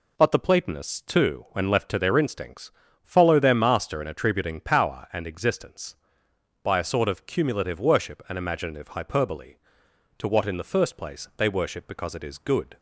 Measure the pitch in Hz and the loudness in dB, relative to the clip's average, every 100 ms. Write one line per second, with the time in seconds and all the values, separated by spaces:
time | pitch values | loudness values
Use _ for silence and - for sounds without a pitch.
0 | _ _ 156 165 - 180 - 76 - - | _ _ 4 4 4 2 2 -8 -8 -12
1 | - 185 110 65 - 98 98 101 - 98 | -2 2 2 -2 -8 -4 2 2 0 -2
2 | 90 127 151 - 62 - - _ _ _ | 2 2 0 -6 -14 -16 -20 _ _ _
3 | _ 180 170 156 135 120 117 117 - 78 | _ 6 6 8 6 4 4 2 0 -8
4 | 76 78 113 98 82 80 - 147 90 65 | -8 -2 0 0 -4 -8 0 2 2 -2
5 | 76 87 82 82 117 - - - - _ | -12 -10 -10 -2 -2 -2 -14 -16 -18 _
6 | _ _ _ _ _ _ 104 92 85 123 | _ _ _ _ _ _ -2 -2 0 -2
7 | 107 92 - - 147 101 90 80 127 135 | -2 -4 -6 -2 -2 -2 -4 -2 0 0
8 | - - - 92 90 85 85 76 73 - | -2 -16 -10 -6 -4 -4 -6 -10 -10 -10
9 | 82 139 120 76 65 _ _ _ _ _ | -4 -2 -2 -4 -12 _ _ _ _ _
10 | _ _ 107 107 101 90 - 190 175 - | _ _ 0 0 0 -6 -2 0 0 -2
11 | 78 71 - - 107 95 85 - - - | -12 -12 -16 -2 0 0 -4 -6 -12 -10
12 | 85 85 73 71 - 131 69 - | -8 -8 -12 -10 -2 -2 -2 -16